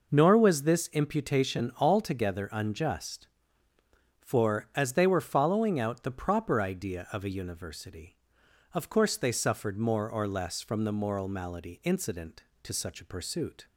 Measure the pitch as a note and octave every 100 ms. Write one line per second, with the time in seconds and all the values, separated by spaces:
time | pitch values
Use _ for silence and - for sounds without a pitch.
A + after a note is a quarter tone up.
0 | _ C#3+ D#3+ A3+ G#3+ D3 D3 E3 - D3+
1 | D3 D3+ C3 C#3 C3+ C#3 A#2+ - D3+ G#3
2 | G#3 C3 G#2 F#2+ G2 A2 G#2+ G2+ D#3 F#2+
3 | - - - _ _ _ _ _ _ _
4 | _ _ - B2 A2 G#2+ - - C#3 C3
5 | F#3 F3+ - C#3 D3+ G#3 A3 D#3+ A2+ B2
6 | C3+ B2+ - G#3+ A3 B2+ F#2+ F#2 G2 F2
7 | F2 G#2 G2+ F#2+ F2+ E2+ F2 - - E2
8 | D#2+ _ _ _ _ _ _ E3+ - A3
9 | G#3 - C3 A2+ B2+ A2 G#2+ G2 A2+ A2
10 | G#2+ A2+ G#2 G2 F2 - - G#2+ G#2+ G#2
11 | G#2 G2+ F#2+ G2 F2 F2 E2 F2 E3+ F#3
12 | - F2 E2 - _ _ - - G2 -
13 | F2 F#2 - F3 C3 - -